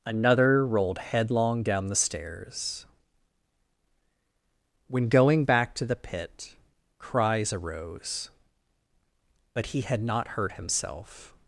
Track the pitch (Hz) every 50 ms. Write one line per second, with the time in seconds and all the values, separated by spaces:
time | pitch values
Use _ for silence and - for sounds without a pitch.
0 | _ 113 110 110 113 123 127 123 127 135 135 135 135 127 110 104 95 90 92 -
1 | - - - 117 113 117 123 117 113 117 117 117 107 110 101 95 95 98 101 -
2 | - - - 78 80 80 87 92 98 - - - - - - - - - _ _
3 | _ _ _ _ _ _ _ _ _ _ _ _ _ _ _ _ _ _ _ _
4 | _ _ _ _ _ _ _ _ _ _ _ _ _ _ _ _ _ _ 131 127
5 | 123 113 - 131 131 143 156 160 143 135 127 120 120 - - - 123 117 123 -
6 | - - - 87 85 - - - - - - _ _ _ _ _ _ _ _ _
7 | - - - 123 110 110 110 110 107 - 107 90 85 82 80 80 82 82 85 -
8 | - - - - - - _ _ _ _ _ _ _ _ _ _ _ _ _ _
9 | _ _ _ _ _ _ _ _ _ _ _ 117 110 - - 139 117 - 123 107
10 | 110 117 110 120 - - - - 101 95 - - 90 87 - - - - - 85
11 | 101 - - - - - - _ _